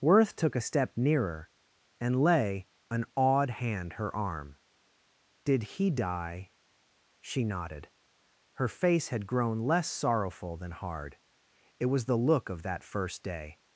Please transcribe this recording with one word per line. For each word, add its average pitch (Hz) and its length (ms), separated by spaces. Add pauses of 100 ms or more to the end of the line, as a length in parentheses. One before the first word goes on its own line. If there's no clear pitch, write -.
Worth 196 340
took 160 200
a 131 60
step 131 340
nearer 117 560 (480)
and 123 240
lay 113 420 (240)
an 117 160 (100)
awed 135 360
hand 104 420
her 107 220
arm. 78 420 (880)
"Did 131 320
he 196 140
die?" 90 580 (720)
She - 240
nodded. 85 460 (640)
Her 131 140
face 170 420
had 104 180
grown 117 320
less 160 280
sorrowful 98 720
than 87 140
hard. 82 460 (600)
It 123 60
was 127 200
the 123 120
look 131 320
of 85 140
that 90 200
first - 380
day. 80 400 (140)